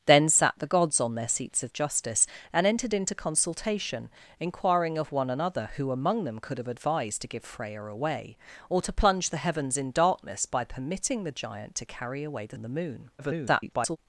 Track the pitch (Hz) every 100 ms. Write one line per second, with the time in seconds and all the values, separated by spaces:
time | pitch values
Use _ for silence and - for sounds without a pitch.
0 | - 147 156 - 151 - - 180 170 -
1 | 120 113 113 - 131 - 123 - 147 -
2 | 120 107 - - - 165 196 226 240 208
3 | 190 196 170 156 - 160 226 208 - 117
4 | 117 - - - 165 - 190 175 165 160
5 | 151 143 127 127 180 143 107 - 135 127
6 | 151 226 156 110 - 131 120 120 147 160
7 | 113 - 120 117 - - 107 107 107 104
8 | 151 127 107 110 - - - 180 - -
9 | 208 185 - 156 170 156 135 143 131 143
10 | 175 - - 98 - 131 120 - 131 190
11 | - 247 175 - 113 104 107 - 120 -
12 | 123 139 151 131 107 113 113 139 175 113
13 | 117 - 139 165 127 143 113 - 117 165